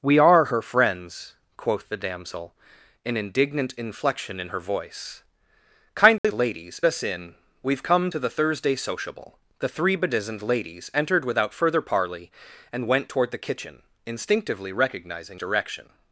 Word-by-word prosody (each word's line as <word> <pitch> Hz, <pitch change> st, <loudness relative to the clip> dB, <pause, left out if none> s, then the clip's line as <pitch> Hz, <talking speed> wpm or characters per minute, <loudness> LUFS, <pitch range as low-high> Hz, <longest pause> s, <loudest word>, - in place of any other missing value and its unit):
"We 140 Hz, +2 st, +6 dB
are 165 Hz, +1 st, +9 dB
her 115 Hz, -4 st, -1 dB
friends," 95 Hz, -8 st, 0 dB, 0.2 s
quoth -, -, -2 dB
the -, -, -6 dB
damsel, 90 Hz, -2 st, -8 dB, 0.5 s
an 120 Hz, -1 st, -2 dB
indignant 130 Hz, +6 st, 0 dB
inflection 120 Hz, -2 st, -4 dB
in 90 Hz, 0 st, -6 dB
her -, -, -4 dB
voice. -, -, -7 dB, 0.7 s
"Kindly 215 Hz, 0 st, +7 dB
ladies 90 Hz, -8 st, -3 dB
us 165 Hz, -, +2 dB
in. 85 Hz, -1 st, -5 dB, 0.3 s
We've 135 Hz, 0 st, -1 dB
come 180 Hz, +1 st, +3 dB
to 155 Hz, -, -4 dB
the 130 Hz, -, -2 dB
Thursday 155 Hz, -3 st, +1 dB
sociable." -, -, -7 dB, 0.2 s
The -, -, -1 dB
three 190 Hz, +4 st, +1 dB
bedizened 110 Hz, -, -2 dB
ladies 105 Hz, -8 st, -3 dB
entered 150 Hz, +1 st, +2 dB
without 115 Hz, -3 st, 0 dB
further 165 Hz, -1 st, +2 dB
parley 90 Hz, -6 st, -3 dB, 0.4 s
and 120 Hz, -1 st, -5 dB
went 135 Hz, +2 st, +2 dB
toward 130 Hz, -5 st, 0 dB
the -, -, -9 dB
kitchen, -, -, -7 dB, 0.2 s
instinctively 115 Hz, -, -2 dB
recognizing 90 Hz, -7 st, -3 dB
direction. 90 Hz, -, -3 dB
125 Hz, 145 wpm, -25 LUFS, 95-150 Hz, 0.7 s, are